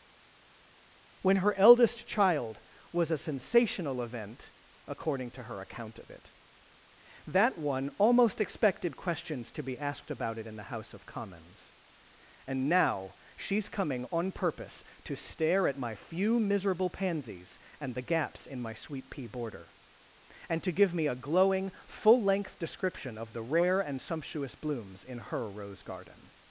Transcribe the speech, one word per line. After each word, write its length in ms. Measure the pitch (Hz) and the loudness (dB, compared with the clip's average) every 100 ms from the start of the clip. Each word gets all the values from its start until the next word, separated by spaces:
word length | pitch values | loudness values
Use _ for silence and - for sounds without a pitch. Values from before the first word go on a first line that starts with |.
| - - - - - - - - - - - - | -20 -20 -20 -20 -20 -20 -20 -20 -20 -20 -20 -2
When 160 | 190 196 | 2 4
her 200 | 196 202 | 2 8
eldest 480 | 208 240 240 - - | 10 10 8 2 -6
child 540 | - 190 156 113 107 - - - | 2 4 4 0 -8 -16 -20 -4
was 180 | 175 156 | 0 2
a 60 | 156 | 0
sensational 840 | - 139 - 240 247 - 160 127 | -2 -4 4 4 4 0 -2 -2
event, 520 | 120 117 104 127 - - - - - | -4 -6 -8 -12 -18 -20 -20 -20 -10
according 460 | 143 160 135 123 | -4 -2 -2 -4
to 100 | 127 | -8
her 160 | 117 104 | -10 -8
account 380 | 98 - 113 - | -8 -10 -10 -10
of 120 | - | -14
it, 220 | - - - - - - - - - - - - | -16 -18 -20 -20 -20 -20 -20 -20 -20 -20 -18 0
that 320 | 160 233 - | 4 4 2
one 320 | 147 131 139 - | -2 0 -2 2
almost 420 | 214 240 233 - | 6 8 6 2
expected 560 | 208 - 208 - 175 135 | -4 2 2 2 -6 -4
questions 540 | 185 160 - 135 117 | -4 -4 -4 -8 -6
to 100 | - | -8
be 140 | 131 123 | -6 -4
asked 340 | 143 139 - | -4 -6 -10
about 280 | 123 120 113 | -4 -4 -4
it 80 | 110 | -8
in 100 | 107 | -10
the 140 | 98 | -8
House 240 | 120 104 | -8 -8
of 120 | 104 - | -14 -12
Commons, 680 | - 104 85 82 98 - - - - - - - - - | -10 -10 -12 -18 -20 -20 -20 -20 -20 -20 -20 -20 -16 -6
and 220 | 135 135 | -2 2
now 480 | 180 147 101 95 - - | 4 2 0 -6 -12 -20
she's 340 | - - 202 202 | -12 -4 -2 -2
coming 380 | - 170 127 123 | -4 -2 -2 -2
on 180 | 165 185 | -2 -2
purpose 540 | - 180 - 107 - - - | 0 -2 -2 -12 -12 -14 -18
to 140 | - 139 | -8 -8
stare 500 | - - 160 190 175 | -8 0 2 4 2
at 120 | 139 | 0
my 160 | 123 107 | -6 -6
few 420 | - 165 208 233 | -8 -2 2 2
miserable 500 | 202 202 196 175 185 | 2 2 0 0 -2
pansies 680 | - 190 160 120 92 90 - - - | 0 -2 -2 -4 -12 -12 -16 -18 -8
and 160 | 135 123 | -6 -4
the 60 | |
gaps 440 | 123 165 135 - - | 0 0 0 -6 -10
in 140 | 131 | -6
my 120 | 117 | -6
sweet 380 | 110 - 139 - | -8 -8 -8 -8
pea 160 | - 117 | -10 -8
border, 480 | 123 117 92 85 - - - - - - - - | -6 -6 -8 -16 -20 -20 -20 -20 -20 -20 -20 -6
and 140 | 165 | -2
to 80 | 185 | -2
give 240 | 160 196 | 2 2
me 140 | 170 151 | 4 0
a 80 | 123 | -2
glowing, 560 | 127 170 190 190 190 - | 0 4 4 2 -2 -8
full 380 | - - 214 247 | -18 2 6 6
length 360 | 196 196 196 - | 6 2 -2 -8
description 600 | 165 - 185 - 131 110 | -8 -2 -4 -4 -10 -8
of 140 | 113 | -8
the 100 | 110 | -8
rare 380 | 113 160 180 190 | 0 2 4 2
and 200 | 156 135 | 0 -4
sumptuous 560 | - 160 - 151 135 | -4 -4 -4 -6 -6
blooms 480 | - 151 135 98 95 | -6 -4 -4 -6 -12
in 140 | - 120 | -10 -10
her 340 | 104 147 110 | -6 -4 -4
rose 300 | 101 101 98 | -6 -10 -10
garden." 500 | - 92 92 - - - - | -10 -10 -12 -18 -20 -20 -20